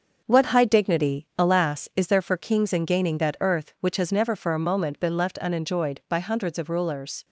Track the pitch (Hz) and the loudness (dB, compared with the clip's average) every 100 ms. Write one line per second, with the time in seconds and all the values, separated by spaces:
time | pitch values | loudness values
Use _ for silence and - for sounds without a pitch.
0 | _ _ - 247 254 247 247 - 226 165 | _ _ 4 4 6 2 6 4 4 2
1 | 147 139 - - 175 185 156 147 - - | 2 -2 -8 0 2 4 2 -4 -6 -4
2 | 180 196 - 180 - 214 208 175 165 180 | 2 0 0 -6 0 0 0 -2 0 0
3 | 180 156 156 - 190 170 - _ 180 - | 0 0 -2 0 -2 -2 -4 _ -4 -2
4 | 175 196 226 208 175 160 165 196 156 147 | -2 0 0 -2 -2 -2 -2 -2 -2 -2
5 | 165 170 185 - 180 170 160 180 151 139 | -2 0 -2 -4 -6 -4 -4 -2 -2 -6
6 | _ 170 185 226 180 160 160 170 175 143 | _ -6 -4 -4 -4 -6 -4 -4 -4 -6
7 | 135 - _ | -10 -14 _